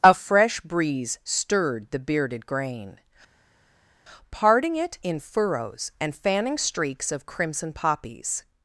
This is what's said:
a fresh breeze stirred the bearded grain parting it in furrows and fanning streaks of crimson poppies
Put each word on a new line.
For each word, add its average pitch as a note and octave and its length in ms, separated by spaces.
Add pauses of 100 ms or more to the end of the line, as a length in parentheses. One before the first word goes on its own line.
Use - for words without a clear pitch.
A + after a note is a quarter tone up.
a F#3 120
fresh G#3 460
breeze D3+ 640
stirred C#3 640
the C#3+ 80
bearded C3 480
grain B2+ 540 (1300)
parting C4 460
it E4+ 260
in E3+ 160
furrows C#3+ 720 (100)
and D3+ 160
fanning G#3 400
streaks D3 560
of C#3+ 140
crimson D#3+ 480
poppies - 720 (200)